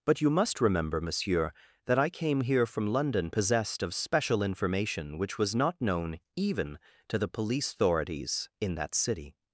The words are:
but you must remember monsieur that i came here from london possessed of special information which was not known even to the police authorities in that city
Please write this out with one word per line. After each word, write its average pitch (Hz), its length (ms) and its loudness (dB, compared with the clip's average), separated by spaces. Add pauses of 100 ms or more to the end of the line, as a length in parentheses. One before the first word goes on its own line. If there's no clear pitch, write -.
but 151 160 4
you 147 80 6
must 175 300 2
remember 82 400 4
monsieur 82 520 0 (340)
that 123 140 2
i 147 100 2
came 147 320 0
here 127 240 4
from 110 220 -4
london 110 420 0
possessed 107 540 0
of 87 100 -4
special - 480 0
information 95 760 -2
which 92 200 -4
was 104 180 0
not 147 240 0
known 85 400 -2 (160)
even 113 440 -4 (280)
to 110 100 -2
the 98 100 0
police 113 440 -4
authorities 80 760 0 (120)
in 92 160 -2
that 78 180 -6
city 76 420 -4 (180)